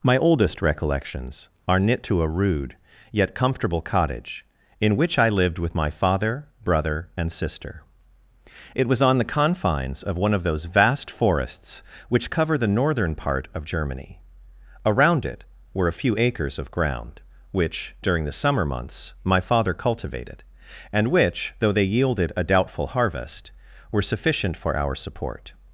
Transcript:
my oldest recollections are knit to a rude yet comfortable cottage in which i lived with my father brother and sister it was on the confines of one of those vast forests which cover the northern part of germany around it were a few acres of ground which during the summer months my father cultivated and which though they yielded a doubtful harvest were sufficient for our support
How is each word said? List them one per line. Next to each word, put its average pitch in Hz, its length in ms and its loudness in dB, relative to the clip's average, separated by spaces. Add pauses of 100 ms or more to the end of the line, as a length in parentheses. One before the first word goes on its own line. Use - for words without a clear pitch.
my 127 140 4
oldest 135 460 2
recollections 71 840 -4 (180)
are 92 120 4
knit 107 240 2
to 90 200 2
a 80 40 0
rude 80 480 -2 (360)
yet 98 240 0
comfortable 113 460 -2
cottage 73 600 -2 (360)
in 107 180 2
which 160 220 0
i 113 100 4
lived 90 300 2
with 85 160 -4
my 76 160 0
father 107 560 0 (160)
brother 78 520 0
and 82 160 -2
sister - 520 -6 (920)
it 127 140 0
was 123 160 4
on 131 160 4
the 117 120 0
confines 82 680 0
of 87 160 -4
one 104 160 2
of 98 80 0
those 80 240 -2
vast 104 460 2
forests - 720 -2 (260)
which - 220 0
cover 156 260 0
the 120 100 0
northern 113 460 0
part 69 400 -4
of 82 100 -6
germany 73 560 -6 (680)
around 139 360 4
it 64 200 -8 (280)
were 92 160 2
a 82 120 -2
few 107 160 0
acres 110 420 -2
of 71 140 -8
ground 69 480 -4 (320)
which - 500 -2
during 85 220 0
the 73 80 -4
summer 139 320 0
months 62 580 -6
my 92 200 2
father 107 320 0
cultivated 76 680 -6 (500)
and 107 140 4
which 139 520 2
though 104 140 4
they 101 100 4
yielded 107 540 2
a 90 60 -2
doubtful 92 440 0
harvest 92 640 -4 (400)
were 107 100 2
sufficient 107 540 -2
for - 220 -2
our 69 180 -2
support - 560 -10 (220)